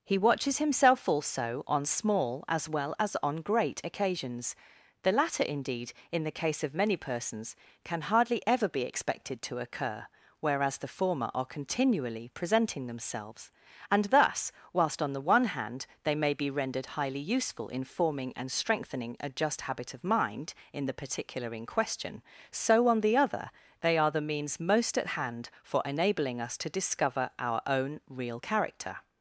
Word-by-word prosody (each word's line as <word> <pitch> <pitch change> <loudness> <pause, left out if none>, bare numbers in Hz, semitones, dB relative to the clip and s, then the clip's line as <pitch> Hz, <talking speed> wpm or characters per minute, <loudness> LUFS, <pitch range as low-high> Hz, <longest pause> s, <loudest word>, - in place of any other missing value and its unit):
He 195 - +2
watches 235 +6 +4
himself 270 -4 +6
also 125 -5 0
on 145 -1 +1
small 155 - +1
as 165 -1 0
well 155 -1 -2
as 210 -2 0
on 145 +3 -1
great 220 +4 +1
occasions: 170 -10 -3 0.5
the - - +5
latter - - +3
indeed, 130 -4 -4 0.2
in 170 -2 0
the 155 - -5
case 160 -1 -1
of 150 - -2
many 195 +3 +2
persons, 120 -5 -5 0.3
can 170 -1 -4
hardly 230 +7 +3
ever 240 -2 +4
be 140 -7 -3
expected 125 - -4
to - - -5
occur, - - -5 0.3
whereas 140 -2 +1
the - - -8
former 185 -2 -1
are 130 0 0
continually 140 - 0
presenting 175 - +1
themselves: 115 -2 -8 0.4
and 205 +1 +5
thus, 275 +8 +5 0.2
whilst 165 -3 +2
on 140 -2 -1
the 135 - -4
one 235 - +6
hand 130 - -5 0.2
they 150 -1 +2
may 150 -1 +2
be 145 -1 -2
rendered 130 -2 -3
highly 140 -1 -2
useful 245 - -1
in 130 +1 -5
forming 135 -2 -1
and 130 +1 -6
strengthening 125 - -1
a 145 - -5
just 150 +2 -2
habit 130 -1 -6
of 130 - -15
mind 190 -7 0 0.2
in 140 -2 -4
the 135 - -3
particular 130 -3 -6
in 115 0 -8
question; 225 0 -2 0.3
so, 230 +2 +5
on 230 -2 +6
the 215 +3 +4
other, 280 -1 +2 0.3
they 165 -1 +4
are 155 0 +5
the 155 - +1
means 150 0 -3
most 210 +7 +3
at 160 - 0
hand 120 -4 -5
for - - 0
enabling 145 -4 0
us 120 - -4
to 160 - -5
discover 140 -8 0
our 120 -2 0
own 135 +2 0
real 125 -3 -6
character. 215 - -2
150 Hz, 170 wpm, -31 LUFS, 130-195 Hz, 0.5 s, himself